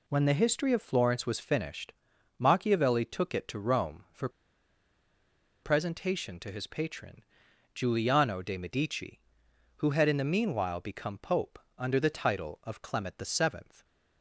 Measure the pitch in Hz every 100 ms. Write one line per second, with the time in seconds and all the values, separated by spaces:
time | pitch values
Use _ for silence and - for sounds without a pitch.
0 | _ 143 143 143 226 - 269 240 - 123
1 | 123 120 - 110 - 139 78 - - _
2 | _ _ _ _ 123 185 208 190 135 117
3 | 117 - 180 107 - 107 104 127 82 80
4 | - - - _ _ _ _ _ _ _
5 | _ _ _ _ _ _ - 151 170 -
6 | 190 190 - 90 104 101 - - 160 -
7 | 92 113 _ _ _ _ _ - 123 117
8 | 113 143 135 92 92 92 90 131 156 -
9 | - - _ _ _ _ _ _ 151 147
10 | 151 143 139 185 226 113 90 87 104 -
11 | 110 101 - 180 - - _ - 127 131
12 | 156 - 123 98 80 - - - - 117
13 | 95 - 117 - 160 - - - _ _
14 | _ _